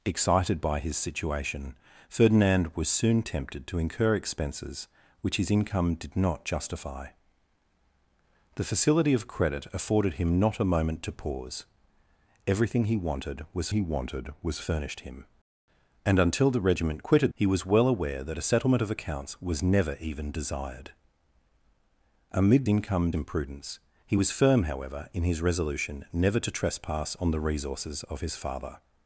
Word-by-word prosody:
Excited 90 Hz, -2 st, +2 dB
by 75 Hz, -2 st, -1 dB
his 80 Hz, -1 st, -4 dB
situation, 70 Hz, -3 st, -4 dB, 0.3 s
Ferdinand 95 Hz, -7 st, +5 dB
was 80 Hz, -1 st, -1 dB
soon 115 Hz, 0 st, +4 dB
tempted 80 Hz, -, -7 dB
to -, -, -5 dB
incur 105 Hz, +7 st, +1 dB
expenses 75 Hz, -7 st, -5 dB, 0.3 s
which -, -, -1 dB
his -, -, -1 dB
income 100 Hz, -5 st, +2 dB
did 75 Hz, -3 st, -10 dB
not 95 Hz, -4 st, 0 dB
justify. -, -, -6 dB, 1.5 s
The -, -, -3 dB
facility 150 Hz, -1 st, +4 dB
of 120 Hz, -2 st, 0 dB
credit 70 Hz, -2 st, -2 dB
afforded 105 Hz, -5 st, +1 dB
him 85 Hz, 0 st, +1 dB
not 110 Hz, +2 st, +2 dB
a 110 Hz, -, +2 dB
moment 80 Hz, -3 st, 0 dB
to -, -, -5 dB
pause; 65 Hz, -1 st, -8 dB, 0.8 s
everything 115 Hz, +4 st, +2 dB
he 110 Hz, +1 st, +1 dB
wanted 75 Hz, -5 st, -5 dB
was 85 Hz, -3 st, -3 dB
he 105 Hz, 0 st, +1 dB
wanted 70 Hz, -4 st, -5 dB
was -, -, -4 dB
furnished 75 Hz, -3 st, -4 dB
him; 65 Hz, 0 st, -15 dB, 0.8 s
and 95 Hz, -2 st, +4 dB
until 95 Hz, +10 st, +5 dB
the 125 Hz, -2 st, 0 dB
regiment 80 Hz, -4 st, 0 dB
quitted 150 Hz, -5 st, +5 dB
he 100 Hz, -, +1 dB
was 95 Hz, -1 st, +1 dB
well 110 Hz, +6 st, +6 dB
aware 70 Hz, -, -1 dB
that 80 Hz, +4 st, -7 dB
a -, -, -2 dB
settlement 125 Hz, 0 st, +4 dB
of 110 Hz, -, -4 dB
accounts 75 Hz, -8 st, -7 dB
was 90 Hz, -2 st, -3 dB
never 90 Hz, -6 st, +2 dB
even 75 Hz, -2 st, -7 dB
desired. 70 Hz, -4 st, -7 dB, 1.4 s
Amid 110 Hz, +8 st, +5 dB
income 100 Hz, -5 st, +2 dB
imprudence 70 Hz, -3 st, -5 dB, 0.3 s
he -, -, 0 dB
was 100 Hz, -1 st, +4 dB
firm, 135 Hz, -3 st, +5 dB
however, 70 Hz, -2 st, -7 dB
in 85 Hz, -, -3 dB
his 85 Hz, -2 st, 0 dB
resolution 75 Hz, -5 st, -2 dB
never 95 Hz, +7 st, +2 dB
to -, -, -2 dB
trespass 75 Hz, 0 st, -3 dB
on 85 Hz, -2 st, 0 dB
the 80 Hz, -, -2 dB
resources 75 Hz, -1 st, -4 dB
of -, -, -10 dB
his -, -, -3 dB
father. -, -, -8 dB
85 Hz, 155 wpm, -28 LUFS, 75-105 Hz, 1.5 s, well